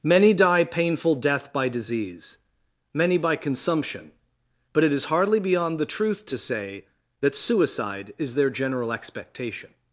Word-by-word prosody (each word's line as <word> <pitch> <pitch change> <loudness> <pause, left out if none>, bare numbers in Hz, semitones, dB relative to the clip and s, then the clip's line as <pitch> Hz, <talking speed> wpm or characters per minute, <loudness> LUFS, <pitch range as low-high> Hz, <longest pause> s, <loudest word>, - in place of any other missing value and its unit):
Many 185 +7 +7
die 180 -3 +5
painful 170 -1 0
death 140 +1 -1
by 135 -2 0
disease, 115 -7 -5 0.6
many 175 +4 +3
by 165 -2 +1
consumption, 145 - -1 0.6
but 155 +1 +4
it 150 - +3
is 140 - +1
hardly 195 +8 +2
beyond 175 -4 0
the 150 - 0
truth 210 +3 -2
to 130 - -3
say 100 -2 -3 0.4
that - - +1
suicide 100 0 0
is 135 -6 -4
their 140 -2 +2
general 130 -3 -3
expectation." 115 - -8
150 Hz, 145 wpm, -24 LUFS, 125-170 Hz, 0.6 s, Many